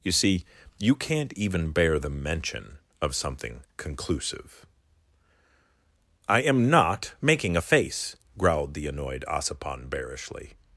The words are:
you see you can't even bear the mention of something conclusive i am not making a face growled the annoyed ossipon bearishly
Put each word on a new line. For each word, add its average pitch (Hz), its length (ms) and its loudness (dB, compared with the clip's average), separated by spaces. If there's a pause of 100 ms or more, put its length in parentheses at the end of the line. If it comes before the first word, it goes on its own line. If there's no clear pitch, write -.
you 92 80 -2
see 92 340 2 (340)
you 107 160 4
can't 151 380 -2
even 92 380 0
bear 80 280 4
the 71 100 -4
mention 69 720 -6 (220)
of 71 140 -2
something 64 460 -6 (160)
conclusive - 880 -6 (1600)
i 110 120 4
am 131 300 4
not 139 520 4
making 131 360 2
a 82 40 4
face - 560 0 (200)
growled 76 380 2
the 76 120 -6
annoyed 67 400 -6
ossipon 65 640 -6
bearishly 65 600 -10 (240)